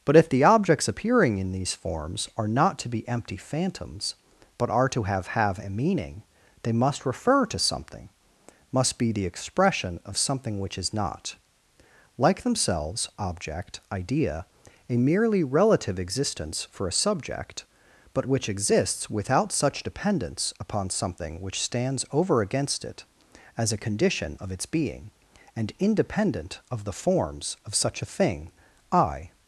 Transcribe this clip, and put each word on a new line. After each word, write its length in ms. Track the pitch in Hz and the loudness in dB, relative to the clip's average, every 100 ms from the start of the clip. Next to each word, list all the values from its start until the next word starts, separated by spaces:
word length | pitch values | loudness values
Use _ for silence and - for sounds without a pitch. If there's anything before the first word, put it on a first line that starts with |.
But 120 | - | 10
if 140 | 151 160 | 8 8
the 140 | 127 | 6
objects 440 | 151 220 190 147 - | 8 6 6 2 2
appearing 500 | - 214 247 151 98 | -2 2 4 4 2
in 140 | 95 | -2
these 240 | 95 90 | -2 -4
forms 540 | - 90 80 78 104 - - | -4 -4 -4 -4 -6 -6 -4
are 100 | 107 | 0
not 320 | 117 180 160 | 2 2 0
to 100 | 127 | -6
be 180 | 113 - | -6 -4
empty 300 | 120 - 101 | -6 -6 -10
phantoms, 800 | - 147 185 - - 87 - - _ _ - - | -6 -4 -4 -6 -12 -8 -8 -8 _ _ -20 -4
but 120 | 120 | 0
are 200 | 110 131 | 2 2
to 140 | 135 | 0
have 240 | 98 98 90 | 0 -2 0
have 320 | 117 104 90 | 0 2 0
a 100 | 101 | -6
meaning, 540 | 98 151 180 73 82 - _ _ _ | -2 0 -2 -4 -12 -18 _ _ _
they 80 | 120 | -2
must 340 | 113 135 139 | 2 2 2
refer 400 | 131 - - 277 247 | -4 0 2 4 2
to 120 | 101 | 0
something, 500 | - - - 55 - _ _ _ - _ _ | -2 -2 -8 -16 -18 _ _ _ -20 _ _
must 260 | 127 127 - | 2 2 2
be 140 | 117 | 0
the 140 | 104 | 0
expression 760 | 92 - - - 190 - 92 87 | -4 -6 -6 2 2 2 -6 -8
of 120 | - 104 | -6 -4
something 420 | - 131 117 101 | -2 -2 -4 -4
which 180 | 95 - | -4 -4
is 160 | 87 | -4
not, 420 | 107 95 - - - _ _ _ _ _ - _ - | -2 -2 -4 -12 -14 _ _ _ _ _ -20 _ 0
like 240 | 143 190 | 0 2
themselves, 680 | 247 233 - 85 76 110 - - | -2 -2 0 -2 -4 -6 -6 -4
object, 600 | 98 85 - 76 - - _ | -6 -6 -8 -8 -10 -16 _
idea, 540 | 98 90 143 110 78 - _ - _ - | -8 -4 -2 -2 -4 -10 _ -20 _ -2
a 80 | 120 | 2
merely 460 | 131 185 226 202 | 2 2 2 2
relative 560 | 143 143 220 196 - 92 | 2 4 6 4 2 -4
existence 680 | 90 110 143 - 78 - - | -4 -2 -4 -4 -6 -6 -10
for 160 | - 95 | -6 -2
a 60 | |
subject, 720 | - 202 196 - 57 - - - _ _ - - | 0 0 -2 -4 -8 -8 -12 -16 _ _ -20 -4
but 120 | - | -4
which 240 | 120 131 - | 0 0 0
exists 600 | 101 107 214 110 - - | -2 2 4 2 -4 -4
without 420 | 107 101 135 202 | -4 2 2 2
such 320 | - 143 - | 0 0 0
dependence 720 | - - 202 190 73 69 - - | -8 -4 0 0 -2 -4 -6 -6
upon 300 | - 107 95 | -6 -4 -2
something 520 | - 101 82 82 80 | -2 -2 -4 -8 -8
which 200 | 95 - | -6 -4
stands 440 | - 120 127 135 - | -2 -2 -2 -2 0
over 300 | 139 190 131 | 0 4 2
against 420 | 98 135 139 - | 2 -2 -2 -4
it 220 | - - - _ _ - - - | -6 -12 -20 _ _ -20 -12 -4
as 140 | 110 | -2
a 60 | 110 | -2
condition 600 | - 104 185 - 78 73 | -4 2 2 0 -6 -8
of 120 | 95 | -10
its 140 | 92 | -8
being, 460 | - 165 127 62 98 _ _ - - | -4 -2 -2 -4 -16 _ _ -20 -12
and 180 | - 107 - | -6 -6 0
independent 840 | 202 202 - 185 208 104 80 - _ | 2 2 2 2 0 0 -8 -14 _
of 140 | 117 | -6
the 80 | 104 | -6
forms 640 | - - 185 82 73 - - | -2 2 2 0 -4 -10 -10
of 100 | - | -4
such 260 | - 117 - | -2 -2 -2
a 80 | - | -8
thing, 420 | - 180 78 80 _ _ _ _ | 0 0 0 -10 _ _ _ _
i. 380 | 180 110 69 85 _ | 4 4 0 -10 _